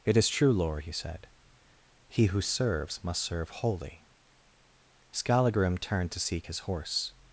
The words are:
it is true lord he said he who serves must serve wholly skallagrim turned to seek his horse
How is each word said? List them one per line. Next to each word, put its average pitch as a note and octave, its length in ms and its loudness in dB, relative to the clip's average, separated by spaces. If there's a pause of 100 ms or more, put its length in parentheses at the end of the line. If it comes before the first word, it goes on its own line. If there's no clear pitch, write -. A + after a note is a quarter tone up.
it G#2+ 120 4
is A2 120 6
true C#3+ 220 4
lord D#2+ 340 0
he E2 60 -10
said - 360 -10 (800)
he - 200 4
who F#2+ 140 2
serves F2+ 600 -2
must F2 180 -4
serve E2 280 -4
wholly F#2 560 -4 (1040)
skallagrim A2 640 2
turned F2+ 340 -2
to - 80 -8
seek - 280 -4
his - 160 -10
horse - 520 -6 (200)